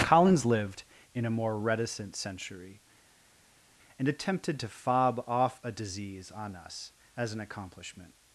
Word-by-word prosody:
Collins 170 -3 +9
lived 105 -4 +1 0.3
in 120 -1 -2
a - - 0
more 115 -1 0
reticent 110 -2 -1
century, 95 0 -8 1.2
and 135 - +1
attempted 165 0 -1
to 120 - -4
fob 125 +3 +2
off 125 +2 +2
a 120 - -5
disease 100 -3 -8
on 105 -1 -10
us 85 - -11 0.3
as 115 -2 -2
an 110 - -6
accomplishment. 105 -3 -12
115 Hz, 135 wpm, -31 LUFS, 100-125 Hz, 1.2 s, Collins